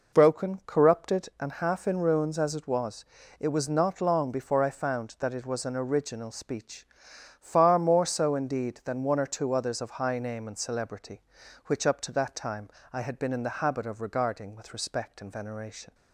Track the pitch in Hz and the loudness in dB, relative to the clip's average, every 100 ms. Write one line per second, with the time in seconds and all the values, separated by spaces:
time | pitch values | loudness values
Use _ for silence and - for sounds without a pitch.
0 | _ - 151 156 190 190 - - 151 170 | _ 8 8 6 -6 -6 -2 6 6 6
1 | - 185 - - 143 - 170 185 202 185 | 0 -4 -4 -10 -10 -4 -2 -2 -2 0
2 | 170 156 156 160 151 151 139 123 117 - | 2 2 0 -2 -2 -4 -2 -2 -2 -8
3 | - - - - 151 151 139 151 185 - | -20 -20 -20 -6 -2 0 0 2 2 2
4 | 175 165 135 131 - 139 139 - 143 123 | 0 2 0 -4 0 2 2 0 -2 -2
5 | 110 - 131 127 127 127 131 127 127 147 | -6 -4 -4 -4 -6 -4 -4 -4 0 0
6 | 143 113 113 - - 117 - - _ _ | 0 -10 -10 -12 -8 -10 -10 -20 _ _
7 | - - - - - 170 165 175 170 170 | -20 -20 -20 -20 0 6 6 6 6 4
8 | 175 - 151 139 135 135 123 - - 127 | 4 0 2 2 0 -2 -2 -6 -6 -4
9 | 135 143 135 - 135 131 123 113 117 - | 0 0 0 -2 0 0 -2 -6 -8 -4
10 | 127 123 123 117 110 101 - 117 113 104 | -2 -2 -4 -6 -10 -8 -4 -4 -6 -10
11 | - 98 _ - - - - 147 147 139 | -14 -18 _ -20 -20 -20 -4 0 2 0
12 | - 131 135 - 120 104 104 - - 127 | -2 -2 -2 -4 -8 -8 -10 -20 -10 -8
13 | 117 120 131 127 120 - 151 131 113 107 | -6 -4 -2 -2 -4 -2 -2 -2 -6 -8
14 | 110 131 120 104 101 110 - 113 - 123 | -4 0 -2 -2 -12 -16 -14 -10 -6 -6
15 | 113 - 101 110 104 107 107 - - _ | -8 -14 -12 -10 -10 -10 -10 -14 -18 _
16 | _ | _